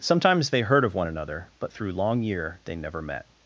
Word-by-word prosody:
Sometimes 170 -3 +5
they 130 -3 +3
heard 140 +4 +5
of 115 -5 0
one 90 -3 0
another 80 -2 -7
but - - -7
through 100 -3 -6
long 105 +6 0
year 90 -5 -4
they 80 - -8
never 80 0 -8
met. 75 -2 -8
95 Hz, 225 wpm, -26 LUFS, 80-125 Hz, -, Sometimes